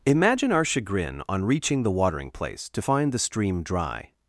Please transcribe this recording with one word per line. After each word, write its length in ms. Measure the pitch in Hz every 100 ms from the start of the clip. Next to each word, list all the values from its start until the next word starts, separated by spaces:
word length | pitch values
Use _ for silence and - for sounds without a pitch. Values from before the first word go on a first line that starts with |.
| -
Imagine 440 | 151 196 254 269
our 140 | 165
chagrin 560 | 160 139 98 98 76 69 -
on 160 | 95
reaching 380 | 98 147 - 139
the 80 | 113
watering 400 | 92 92 76 69
place 380 | - 71 50 -
to 120 | -
find 320 | 120 139 147
the 80 | 120
stream 440 | - 110 101 90
dry. 480 | 80 90 78 57 - _